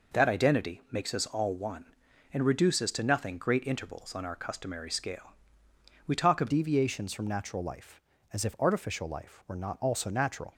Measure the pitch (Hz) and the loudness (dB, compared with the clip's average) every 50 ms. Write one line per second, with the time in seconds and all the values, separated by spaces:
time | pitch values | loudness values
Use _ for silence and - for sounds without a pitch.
0 | _ _ - 120 135 127 104 92 123 139 151 117 90 85 87 - _ _ 123 107 | _ _ 4 4 4 4 6 6 6 6 6 4 2 -2 -8 -10 _ _ -4 -4
1 | 98 - - 101 - - - 107 110 101 92 90 98 110 90 85 78 - - _ | -4 -2 -4 -4 -4 -4 -2 -2 0 0 -2 -2 -6 -8 -8 -10 -14 -20 -20 _
2 | _ _ _ _ _ _ - 143 131 135 135 - 170 180 156 - 117 104 - - | _ _ _ _ _ _ -2 2 4 4 4 6 4 4 4 2 -2 -2 -2 -2
3 | 113 123 143 135 - 98 90 87 - 123 120 127 127 131 131 - - - 87 - | 2 2 2 2 0 -8 -8 -4 0 2 2 2 2 -2 -4 -4 -4 -10 -12 -14
4 | - - - 92 92 87 85 - - - - - - 95 87 82 80 82 - - | -14 -10 -8 -8 -6 -6 -8 -6 -8 -10 -8 -8 -8 -8 -8 -8 -6 -6 -6 -6
5 | - 98 90 - - - - _ - _ _ _ _ _ _ _ _ - _ - | -4 -6 -8 -8 -12 -20 -20 _ -20 _ _ _ _ _ _ _ _ -20 _ -14
6 | _ - 143 - - 175 165 - 143 113 143 156 160 156 147 139 135 127 - - | _ -4 -2 4 6 6 6 6 2 2 2 2 2 4 4 4 4 2 0 -4
7 | 104 95 - - 107 104 104 101 98 - - 95 87 82 - - - - - - | -6 -6 -4 -4 -2 -2 -2 -2 -4 -4 -6 -4 -4 -4 -6 -8 -14 -20 -20 -20
8 | _ _ _ _ _ _ - 104 98 107 - - 131 170 208 190 - - - - | _ _ _ _ _ _ -6 -2 -2 -2 0 2 2 2 2 2 -4 -6 -6 -6
9 | 90 80 76 76 - - - - _ - 95 90 95 95 - - - 131 120 - | -6 -6 -6 -8 -10 -14 -20 -20 _ -10 -8 -6 -4 -6 -6 -2 0 0 0 0
10 | - 104 98 123 139 139 - - - - _ | -4 -4 -2 -2 -2 -2 -4 -8 -12 -12 _